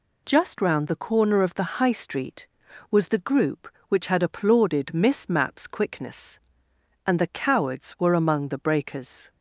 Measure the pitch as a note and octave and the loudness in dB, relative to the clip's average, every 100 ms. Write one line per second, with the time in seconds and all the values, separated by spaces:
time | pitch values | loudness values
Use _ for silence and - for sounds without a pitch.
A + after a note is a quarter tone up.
0 | _ _ - C#4 F4+ - F#3 D3+ D3+ D#3+ | _ _ 0 2 2 -2 0 0 0 -4
1 | - A3+ G#3+ G#3 F#3 - F3 - B3+ A3+ | 0 2 4 2 2 -2 -6 0 0 0
2 | - C3+ G#2+ - - _ _ - - G#3 | -4 -6 -6 -12 -20 _ _ -20 0 0
3 | - G#3 A#3+ C#4 D3+ - - _ _ G3 | 2 -2 2 2 2 -2 -16 _ _ 0
4 | - F#3 F#3 - G#3 A#3 G3 D3 C3+ D#3+ | 2 0 0 0 4 4 4 0 -2 2
5 | A3 C#4 - E3 C3 - - - G#3+ - | 2 2 -2 0 0 -4 -16 -4 -4 -4
6 | B2+ - - - _ _ _ _ _ _ | -12 -12 -16 -20 _ _ _ _ _ _
7 | - F3 E3+ - - C4 C3+ C3 - - | -2 0 -2 -2 0 0 0 -6 -12 -2
8 | F3 F3 D#3+ D3+ C#3+ C3+ - D#3 - C#3 | 0 2 2 0 -2 -4 0 0 -2 -12
9 | B2 - - _ | -12 -18 -20 _